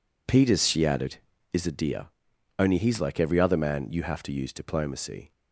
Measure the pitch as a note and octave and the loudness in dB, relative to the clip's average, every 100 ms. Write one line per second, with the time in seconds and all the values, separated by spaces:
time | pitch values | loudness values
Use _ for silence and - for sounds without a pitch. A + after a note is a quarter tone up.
0 | _ _ - C3 C3 F2+ - D#2+ D#2 C2+ | _ _ 2 4 6 4 2 2 2 0
1 | C2 - _ _ _ F2 E2+ C#2 D#2 G#1 | -4 -8 _ _ _ -4 -4 -4 -4 -4
2 | G1+ _ _ _ _ - F#2+ F2+ A2 A2 | -10 _ _ _ _ 0 2 4 0 0
3 | C#2+ - D#2+ F2 F2+ E2+ D2+ D2 B1 E2+ | -2 0 2 4 4 4 0 -2 -4 -6
4 | D#2+ D#2 - C#2 C2+ - - D#2+ D2+ C2+ | -4 -8 -6 -6 -6 -10 -6 -4 -4 -6
5 | - G1+ - _ _ | -10 -12 -16 _ _